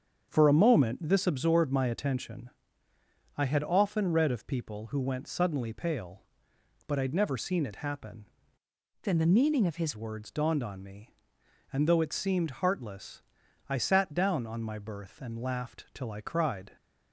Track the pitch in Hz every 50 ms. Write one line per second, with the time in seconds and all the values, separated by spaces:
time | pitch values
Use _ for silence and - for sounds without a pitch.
0 | _ _ _ _ _ _ - 156 151 147 143 156 196 247 247 180 127 113 120 -
1 | 165 151 190 190 - 180 151 127 135 165 165 170 165 131 135 135 131 123 117 -
2 | - 143 131 127 - - 101 107 113 123 _ _ _ _ _ _ _ _ _ _
3 | _ _ _ _ _ _ _ - 143 123 143 147 147 - 170 190 208 190 - 214
4 | 202 180 160 165 160 147 127 113 - - 135 123 - - 107 104 110 107 - 139
5 | 131 131 131 127 131 - - - 175 180 156 139 120 113 107 - - 170 156 117
6 | 92 87 92 - _ _ _ _ _ _ _ _ _ _ _ _ _ - 147 139
7 | 135 135 139 185 208 156 139 117 - - 185 175 147 110 101 - - 147 143 -
8 | - 104 95 104 104 _ _ _ _ _ _ _ _ _ _ _ _ _ _ _
9 | - 202 175 160 160 165 180 226 277 311 302 269 202 175 151 - 165 156 - 107
10 | 113 110 110 107 104 - _ 151 151 160 160 147 123 104 98 95 95 98 95 101
11 | 104 _ _ _ _ _ _ _ _ _ _ _ _ _ - 139 151 156 170 165
12 | 160 156 - - - 196 190 180 170 151 123 - - 180 190 185 123 107 98 98
13 | - - - - _ _ _ _ _ _ _ _ _ - 135 131 - - 190 190
14 | 190 - 147 175 185 202 185 135 117 110 113 117 113 110 107 107 101 110 104 101
15 | 98 - - - 135 120 117 113 120 127 127 123 123 113 - - - _ _ -
16 | 135 113 104 107 - - - 170 165 139 107 95 95 - - _ _ _ _ _
17 | _ _